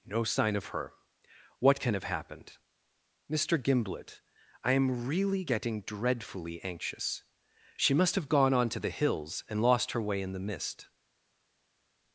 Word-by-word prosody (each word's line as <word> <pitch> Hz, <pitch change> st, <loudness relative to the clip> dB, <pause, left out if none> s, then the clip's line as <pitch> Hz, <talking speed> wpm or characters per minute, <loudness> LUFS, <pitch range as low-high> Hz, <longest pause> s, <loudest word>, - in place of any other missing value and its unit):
"No 115 Hz, +3 st, -1 dB
sign 110 Hz, -1 st, +2 dB
of 100 Hz, -, -3 dB
her. -, -, -6 dB, 0.6 s
What 140 Hz, +2 st, +6 dB
can 120 Hz, -4 st, 0 dB
have 100 Hz, -, -3 dB
happened? -, -, -7 dB, 0.7 s
Mister 155 Hz, +2 st, +2 dB
Gimblet, 125 Hz, -7 st, -1 dB, 0.4 s
I 130 Hz, -, +3 dB
am 130 Hz, -2 st, +2 dB
really 190 Hz, +5 st, 0 dB
getting 115 Hz, -, -2 dB
dreadfully 105 Hz, -6 st, -3 dB
anxious. 90 Hz, -3 st, -4 dB, 0.5 s
She 135 Hz, -, +5 dB
must 180 Hz, +5 st, +4 dB
have 170 Hz, -8 st, -1 dB
gone 135 Hz, -3 st, +5 dB
on 125 Hz, -2 st, +3 dB
to -, -, -4 dB
the -, -, -2 dB
hills 75 Hz, +3 st, -1 dB
and 105 Hz, 0 st, -1 dB
lost 120 Hz, -1 st, +4 dB
her 115 Hz, -, -1 dB
way 100 Hz, -2 st, -1 dB
in 95 Hz, 0 st, -5 dB
the 95 Hz, -, -6 dB
mist." 95 Hz, -4 st, -5 dB
120 Hz, 155 wpm, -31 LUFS, 100-135 Hz, 0.7 s, What